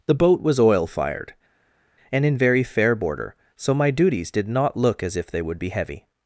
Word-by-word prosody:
The 155 - +4
boat 175 +4 +4
was 150 -5 +1
oil 110 -2 +5
fired, - - -6 0.8
and 135 +2 +1
in 145 -2 +2
very 125 0 +4
fair 120 -1 +1
border, - - -6 0.2
so 135 - -1
my 145 0 +2
duties 140 - 0
did 105 -1 -2
not 130 +4 -1
look 120 -5 0
as 90 -1 -5
if 85 - -6
they - - -4
would 85 0 -7
be 90 - -6
heavy. - - -7
125 Hz, 210 wpm, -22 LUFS, 105-140 Hz, 0.8 s, oil